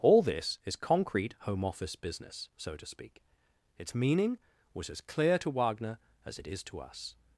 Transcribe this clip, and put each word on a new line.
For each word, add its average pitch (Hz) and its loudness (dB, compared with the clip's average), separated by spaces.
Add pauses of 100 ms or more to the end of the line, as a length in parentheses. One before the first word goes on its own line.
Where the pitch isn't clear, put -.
All 202 10
this 87 -2
is - -6
concrete 160 0
Home 98 -2
Office 92 -6
business, - -10
so - -8
to - -16
speak: - -16 (560)
its - -12
meaning 175 2 (360)
was - -8
as - -10
clear 165 2
to - -2
Wagner 113 0 (260)
as - -12
it - -12
is 92 -8
to - -12
us. - -14 (220)